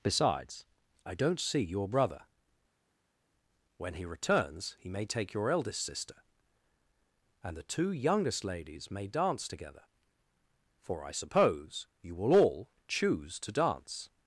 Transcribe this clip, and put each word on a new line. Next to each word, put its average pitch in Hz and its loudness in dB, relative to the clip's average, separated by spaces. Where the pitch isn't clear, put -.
Besides, 73 2
I 92 -6
don't 147 2
see - 0
your 98 -2
brother: 104 2
when 87 -6
he 90 -6
returns, 85 0
he 92 -12
may 101 -4
take 107 -4
your 110 0
eldest 151 -2
sister; - -8
and 85 -8
the 80 -10
two 190 -2
youngest 156 2
ladies 82 -8
may 101 -6
dance 156 -2
together, - -12
for 78 -6
I 73 -8
suppose 80 2
you 85 -10
will 104 2
all 110 6
choose 87 -2
to - -10
dance.' 117 -2